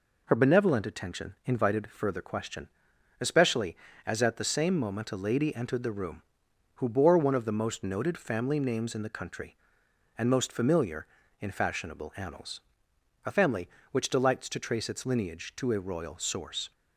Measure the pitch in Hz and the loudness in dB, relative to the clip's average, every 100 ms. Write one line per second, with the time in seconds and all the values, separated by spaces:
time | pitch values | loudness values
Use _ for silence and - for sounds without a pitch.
0 | _ _ - 123 131 180 202 135 104 - | _ _ 0 4 6 6 6 0 -2 -8
1 | 92 - - - - 123 104 107 104 - | -10 -8 -10 -8 -4 2 2 2 -4 -4
2 | 104 87 - 101 - - 71 _ _ _ | -4 -4 -6 -8 -8 -12 -14 _ _ _
3 | _ _ 127 - 170 127 95 - - - | _ _ 2 6 6 4 -2 -6 -20 -10
4 | - 107 117 - 107 - 165 180 107 98 | -4 2 2 2 -4 0 2 0 0 -4
5 | 107 101 101 131 151 120 120 123 120 101 | -8 -4 0 0 0 -2 -4 -2 -4 -4
6 | 90 73 _ _ _ _ _ - 127 117 | -6 -8 _ _ _ _ _ -4 0 6
7 | 156 175 139 131 110 107 113 - 95 95 | 8 8 6 2 0 0 -2 -2 -4 -2
8 | 151 165 - 113 127 151 131 113 117 110 | -2 -4 -4 -2 0 0 0 -2 -4 -6
9 | 107 - 90 - - _ _ _ _ _ | -8 -8 -10 -8 -12 _ _ _ _ _
10 | _ - 120 131 - - 120 170 104 78 | _ -2 2 2 0 0 2 4 2 -4
11 | - _ _ _ 104 - 95 - 85 76 | -12 _ _ _ -10 -2 -2 -2 -10 -10
12 | 76 - 92 71 - - _ _ _ _ | -10 -8 -10 -10 -12 -14 _ _ _ _
13 | _ _ 127 202 180 104 90 - _ 131 | _ _ -2 2 2 0 -6 -16 _ -2
14 | - 131 131 127 - 123 - 117 - 107 | 0 2 2 2 -4 -8 -4 -4 -4 -6
15 | 127 123 90 82 - - 127 104 92 85 | -2 0 -2 -8 -12 -4 -2 0 -2 -6
16 | 82 67 - 101 73 - - _ _ | -6 -6 -6 -6 -6 -8 -10 _ _